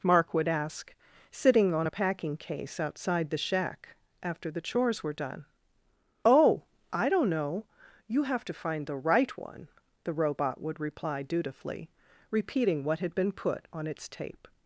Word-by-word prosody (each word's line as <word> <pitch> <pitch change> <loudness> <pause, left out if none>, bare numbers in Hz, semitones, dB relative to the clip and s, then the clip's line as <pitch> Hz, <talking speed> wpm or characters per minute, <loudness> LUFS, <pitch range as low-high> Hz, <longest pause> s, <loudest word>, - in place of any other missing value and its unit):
Mark 175 -2 +6
would 160 0 +2
ask, 155 -2 -2 0.3
sitting 225 - +5
on 160 +1 +1
a 160 - +1
packing 185 -5 -1
case 155 0 -8
outside 165 +1 -1
the 155 - 0
shack, 185 +4 -2 0.3
after 170 -2 -5
the 170 - -5
chores 240 +5 0
were 150 -1 -3
done. 145 0 -7 0.8
"Oh, 265 +8 +8 0.3
I - - +2
don't 330 - +4
know. 160 +6 -2 0.4
You 265 +7 +2
have 255 -3 -2
to 175 - -5
find 160 -2 -4
the 145 -1 -5
right 165 - +3
one." - - -13 0.3
The 170 - -3
robot 145 -4 0
would 155 +1 -5
reply 150 -1 -4
dutifully, 160 +1 -5 0.4
repeating 215 - +1
what 155 +2 0
had 180 -2 -4
been 190 +1 +2
put - - -4
on 155 -1 -6
its 155 - -7
tape. - - -11
165 Hz, 165 wpm, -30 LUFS, 155-195 Hz, 0.8 s, Oh